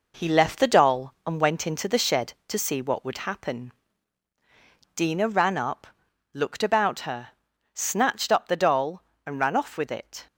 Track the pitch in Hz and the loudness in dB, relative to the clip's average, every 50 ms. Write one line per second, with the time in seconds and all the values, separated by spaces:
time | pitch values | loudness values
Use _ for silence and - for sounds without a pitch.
0 | _ _ _ - 180 165 160 160 160 165 - - 262 254 233 175 147 135 131 127 | _ _ _ -6 -2 4 4 4 4 4 2 0 2 6 8 8 8 6 4 0
1 | 131 135 _ _ _ 165 165 156 156 151 160 165 - 170 156 - - 190 170 - | -6 -12 _ _ _ -6 -2 2 2 2 2 0 -4 -6 -4 -4 -2 -2 0 0
2 | - - 156 131 117 - - _ _ - - 208 - - 151 135 127 139 127 - | 0 0 0 0 -2 -4 -12 _ _ -8 -6 -4 -4 -2 -4 -4 -2 -2 -4 -4
3 | - 131 127 - - 185 202 - - 151 127 120 123 123 _ _ _ _ _ _ | -4 -8 -10 -6 -8 -8 -8 -6 -6 -8 -8 -8 -10 -14 _ _ _ _ _ _
4 | _ _ _ _ _ _ _ _ _ _ _ _ _ _ _ _ _ _ _ - | _ _ _ _ _ _ _ _ _ _ _ _ _ _ _ _ _ _ _ -2
5 | 170 160 160 175 208 226 208 190 170 190 190 147 120 131 - _ - - _ _ | -2 -2 0 0 -2 0 2 2 2 2 0 -2 -4 -4 -6 _ -14 -20 _ _
6 | _ _ _ _ _ _ _ 139 143 - - - 220 202 220 214 208 190 - - | _ _ _ _ _ _ _ -4 -4 -4 -2 -4 0 2 2 2 2 0 -2 -4
7 | - 156 127 120 123 - _ _ _ _ _ _ _ _ _ - - - - 190 | -8 -8 -8 -8 -10 -16 _ _ _ _ _ _ _ _ _ -8 -6 -4 0 0
8 | 247 269 - - - - 220 - - - 180 165 185 170 143 135 135 151 180 185 | 0 0 0 -4 0 0 0 0 2 -2 0 2 2 2 2 2 0 -4 -8 -12
9 | _ _ _ _ _ 147 143 135 135 135 160 262 285 - - - 147 - 123 - | _ _ _ _ _ -10 -2 0 0 0 0 0 -2 -4 -8 -8 -6 -6 -6 -12
10 | - _ - - - _ _ | -12 _ -20 -20 -20 _ _